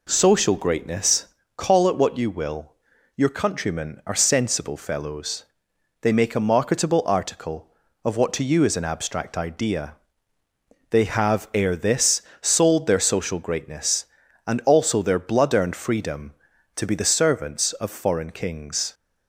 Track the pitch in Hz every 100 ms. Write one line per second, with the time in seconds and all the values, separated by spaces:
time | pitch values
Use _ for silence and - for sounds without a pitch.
0 | - - 185 202 - 92 87 80 - 90
1 | - - - _ _ - - 185 180 135
2 | 135 123 117 87 73 76 76 _ _ _
3 | _ - 135 - 208 185 104 82 78 76
4 | - - - 139 123 - 73 73 - 76
5 | 76 76 - - _ _ _ _ _ _
6 | 117 113 113 123 107 117 135 - 165 165
7 | - 95 - - 80 78 - _ _ _
8 | 117 107 123 - 135 165 127 90 82 80
9 | - 87 - - 85 82 113 87 76 -
10 | _ _ _ _ _ _ _ _ _ 113
11 | 107 117 107 107 - 104 95 87 101 131
12 | - - - - - - 165 160 156 95
13 | - 98 - 90 82 82 73 76 - -
14 | - _ _ _ - 117 - 156 - 110
15 | 98 90 - 117 143 120 87 - - 113
16 | 82 73 73 _ _ _ _ - 101 98
17 | 101 - 160 127 73 71 - - 110 -
18 | 101 82 80 - 95 80 73 - - -
19 | _ _